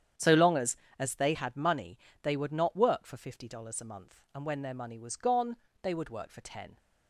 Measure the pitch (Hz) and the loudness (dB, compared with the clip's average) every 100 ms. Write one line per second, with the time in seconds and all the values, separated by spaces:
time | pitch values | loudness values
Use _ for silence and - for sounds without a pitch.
0 | _ _ 170 160 175 156 120 - _ - | _ _ 6 8 8 6 0 -4 _ -8
1 | 135 - 143 160 131 139 160 151 87 107 | -6 0 0 0 -4 -2 -2 -2 -6 -18
2 | - _ 147 143 143 156 170 180 240 156 | -20 _ -4 -2 -2 0 0 2 2 2
3 | - 131 135 - 113 117 113 113 113 101 | -6 -14 -14 -14 -12 -12 -10 -10 -10 -14
4 | 90 - _ 139 147 143 139 127 120 117 | -16 -20 _ -8 -6 -4 -4 -6 -8 -10
5 | 117 - 247 247 240 233 _ _ 190 165 | -12 -2 2 2 0 -8 _ _ -4 -4
6 | 147 110 - - - 107 90 - _ _ | -4 -8 -10 -12 -14 -14 -14 -18 _ _